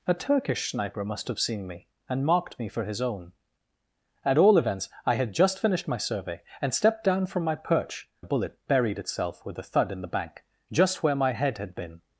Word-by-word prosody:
A 180 - +4
Turkish 275 +8 0
sniper 100 0 -4
must 105 +1 -5
have 125 -4 -4
seen 105 -5 -1
me 90 0 -12 0.2
and 130 +2 -1
marked 175 +2 +2
me 115 - -5
for 115 +1 -4
his 105 +3 -5
own. 100 -8 -4 0.9
At 135 0 +3
all 195 +4 +9
events 95 - 0 0.2
I 120 - +3
had 120 -4 -2
just 190 - +4
finished 195 -5 +1
my - - -1
survey, - - -4 0.2
and - - -2
stepped 220 +1 +3
down 190 -1 +2
from 180 -2 -2
my 160 -1 0
perch, - - -2
a - - -30
bullet - - -2
buried 125 -7 +2
itself - - -4
with - - -9
a - - -7
thud 100 - +1
in 95 - -7
the 90 - -7
bank - - -5 0.3
just 185 +1 +3
where 145 -2 +3
my 130 -2 +2
head 135 -3 -1
had 100 -2 -8
been! 85 -1 -9
130 Hz, 215 wpm, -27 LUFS, -, 0.9 s, all